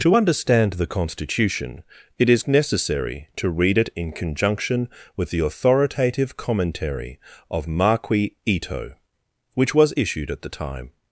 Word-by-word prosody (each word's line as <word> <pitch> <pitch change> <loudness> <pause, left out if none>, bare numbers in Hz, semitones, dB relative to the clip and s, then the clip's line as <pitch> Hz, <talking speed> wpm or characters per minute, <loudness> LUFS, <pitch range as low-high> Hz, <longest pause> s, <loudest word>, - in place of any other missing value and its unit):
To 170 +2 +6
understand 125 - +4
the 90 -2 -3
Constitution, 85 - -2 0.3
it 125 0 +4
is 120 +2 +5
necessary 105 - +1
to 95 - -1
read 90 +5 +2
it 115 - +4
in 85 -2 -5
conjunction 105 - -1 0.3
with - - -3
the 85 - -2
authoritative 130 - +2
commentary 80 - -3 0.3
of 80 -1 -4
Marquis 105 +4 +1
Ito, 100 -6 -2 0.6
which 130 +3 +2
was 155 0 +6
issued 90 - -2
at - - -6
the - - -10
time. 65 -1 -9
100 Hz, 135 wpm, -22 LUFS, 80-125 Hz, 0.6 s, To